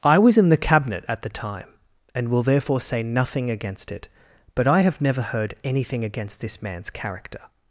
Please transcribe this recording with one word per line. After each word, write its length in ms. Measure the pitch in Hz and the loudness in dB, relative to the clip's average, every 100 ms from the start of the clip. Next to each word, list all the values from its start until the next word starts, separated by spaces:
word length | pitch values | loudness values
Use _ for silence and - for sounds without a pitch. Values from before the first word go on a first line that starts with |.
"I 140 | 147 165 | 6 6
was 180 | 233 | 6
in 140 | 226 180 | 6 6
the 80 | 156 | 4
Cabinet 480 | - 156 135 92 - | 4 2 2 -6 -6
at 140 | 117 | -8
the 80 | 107 | -8
time, 380 | - 107 98 - _ _ _ _ | -10 -10 -10 -14 _ _ _ _
and 140 | 127 120 | -6 0
will 120 | 120 | 0
therefore 400 | 120 139 - 131 | 4 2 2 -2
say 220 | - 120 | 0 -2
nothing 480 | 113 123 127 139 123 | -2 -2 -2 -2 -4
against 400 | 110 104 95 - | -4 -6 -8 -10
it. 180 | 92 - _ _ _ _ | -12 -14 _ _ _ _
But 120 | - 123 | 0 2
I 140 | 175 | 4
have 180 | 185 143 | 4 2
never 220 | 143 131 | 0 0
heard 320 | 113 117 107 - | -4 -4 -4 -6
anything 400 | 135 135 123 123 | -4 -2 -2 -4
against 360 | 110 104 101 - | -4 -6 -10 -8
this 200 | 110 - | -8 -8
man's 300 | 104 87 - | -8 -10 -10
character." 480 | - 107 95 - - - _ _ | -10 -10 -10 -14 -16 -18 _ _